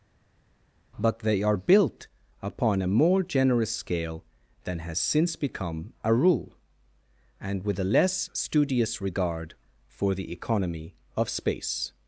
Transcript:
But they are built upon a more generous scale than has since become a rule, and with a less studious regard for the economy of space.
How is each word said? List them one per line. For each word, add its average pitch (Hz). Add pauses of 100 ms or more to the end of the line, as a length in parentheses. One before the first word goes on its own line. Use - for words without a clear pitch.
(960)
But 107
they 107
are 107
built 175 (340)
upon 101
a 92
more 160
generous 131
scale 82 (400)
than 90
has 82
since 170
become 87 (100)
a 113
rule, 135 (880)
and 98
with 98
a 92
less 143
studious 135
regard 87 (340)
for 98
the 90
economy 87 (220)
of 110
space. - (140)